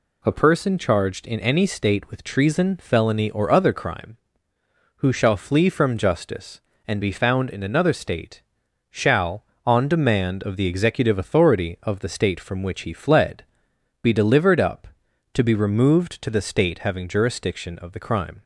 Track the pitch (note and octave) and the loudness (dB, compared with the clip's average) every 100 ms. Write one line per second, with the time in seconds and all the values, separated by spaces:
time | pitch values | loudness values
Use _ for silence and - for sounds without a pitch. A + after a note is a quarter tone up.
0 | _ _ A2+ - D3+ E3 G3+ F#3+ - G#2 | _ _ -4 2 2 2 -2 -4 0 0
1 | G2 F2+ - A2 A2 D3+ G3 - G#2+ G2+ | 0 -4 -8 -4 0 0 0 0 0 0
2 | - - - - D3 D3+ F#3 F3+ - A#2+ | -4 -16 -6 0 2 2 -2 -2 0 2
3 | A2 G#2+ G#2+ G#2 G#2 D#3 F3+ - F2+ - | 2 0 -2 -2 2 4 2 -2 -8 -10
4 | - A#2 _ _ _ _ _ _ _ _ | -16 -20 _ _ _ _ _ _ _ _
5 | C#3 A#2+ A#2+ G#2 - D3 F#3 - C#3 A2+ | -2 2 2 2 0 2 2 0 -2 2
6 | G2 F2 - - - - _ _ - G#2 | 0 0 -6 -14 -14 -20 _ _ -8 -4
7 | G2+ F#2 A#2+ C3 B2+ G2+ G2 C3+ F3 - | -4 0 0 0 -2 -6 -4 0 0 -2
8 | - E2+ - - _ _ _ _ _ - | -6 -8 -8 -20 _ _ _ _ _ -2
9 | C#3+ A#2 F2 G#2 _ _ - A#2+ C#3+ E3+ | 2 2 0 -6 _ _ 2 2 2 0
10 | C3+ G#2 F#2 F#2+ G#2 F#2+ F#2+ F2+ A2+ - | 2 2 0 -4 -8 -2 -2 0 0 2
11 | A2+ F#2+ - D3+ E3+ G2+ E2+ E2+ - G2 | 0 0 0 4 4 4 -2 -6 -8 -6
12 | G2 - G#2+ E2+ - F#2+ F#2+ F2+ E2 E2+ | -8 -2 -2 -2 -8 -6 -6 -6 -10 -8
13 | - D3+ G2 - _ _ _ _ _ _ | 2 2 2 -6 _ _ _ _ _ _
14 | A#2+ G#2+ G#2+ C#3 F#3+ E3 F#2 - - _ | 0 2 4 4 4 2 0 -4 -20 _
15 | _ _ _ - A#2 G#2+ G#2 G#2 C3+ D#3+ | _ _ _ 0 2 2 2 2 4 4
16 | F3 - - A2 - - F2+ E2 G#2 F#2 | 0 -10 -4 -4 -2 0 0 -2 -6 -6
17 | F2 G#2 A#2+ - F#2 - - E2+ E2+ - | -4 0 0 -2 -8 -6 -12 -12 -14 -14
18 | - A2 E2 - | -4 -4 -4 -12